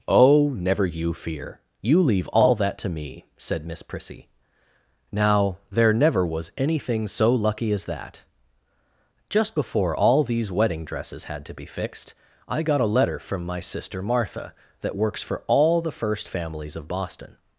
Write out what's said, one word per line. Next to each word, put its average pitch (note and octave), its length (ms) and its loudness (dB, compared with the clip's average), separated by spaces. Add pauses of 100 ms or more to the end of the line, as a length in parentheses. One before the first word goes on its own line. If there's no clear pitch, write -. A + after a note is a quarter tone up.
'Oh, C#3 420 6
never F#2+ 360 0
you E2 280 -2
fear! D2 480 -8 (200)
You D3 200 4
leave G#2 280 2
all A2+ 260 4
that G2+ 240 -2
to G2+ 100 -4
me,' D#2+ 360 -8 (120)
said D#2+ 280 -4
Miss E2 180 -8
Prissy. - 460 -12 (840)
'Now, G#2 480 2 (100)
there A2 240 4
never A#2 320 4
was E2 320 -4
anything C3+ 500 -2
so A#2 260 4
lucky G#2+ 380 0
as G2+ 140 0
that, - 380 -8 (1040)
just - 260 0
before F#2+ 420 0
all A#2+ 280 4
these A2+ 280 -2
wedding F2 340 0
dresses D2+ 400 -8
had D2+ 200 -8
to - 80 -12
be C#2+ 140 -10
fixed, - 480 -8 (320)
I D3 160 -2
got D3 180 2
a A#2 40 4
letter G#2+ 340 2
from F2+ 260 -4
my F2+ 140 -4
sister - 420 -6
Martha, A2 520 -2 (280)
that G2 140 -4
works G#2 260 -2
for - 240 -6
all D#3+ 360 2
the D#3+ 100 -6
first - 360 -4
families D#2 480 -6
of D#2 120 -8
Boston. F2+ 500 -6 (200)